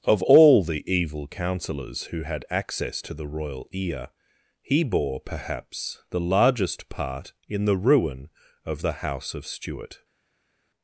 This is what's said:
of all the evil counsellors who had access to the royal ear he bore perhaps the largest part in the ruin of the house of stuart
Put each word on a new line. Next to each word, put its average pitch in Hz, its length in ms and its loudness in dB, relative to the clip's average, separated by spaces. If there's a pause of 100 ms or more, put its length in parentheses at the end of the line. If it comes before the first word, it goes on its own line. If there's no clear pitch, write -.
of - 200 4
all 143 420 10
the 80 260 -4
evil 76 380 0
counsellors 80 760 -4
who 80 180 -6
had 73 260 -6
access 87 520 -4
to - 120 -12
the 76 140 -8
royal 73 460 -6
ear 82 380 -4 (500)
he 170 240 2
bore 73 340 -2
perhaps - 800 -8 (120)
the 90 100 -2
largest 101 680 2
part 67 440 -6 (160)
in 101 160 -2
the 101 120 2
ruin 90 520 2 (360)
of 78 160 -4
the 85 120 0
house 71 420 -6
of 73 100 -10
stuart - 540 -10 (840)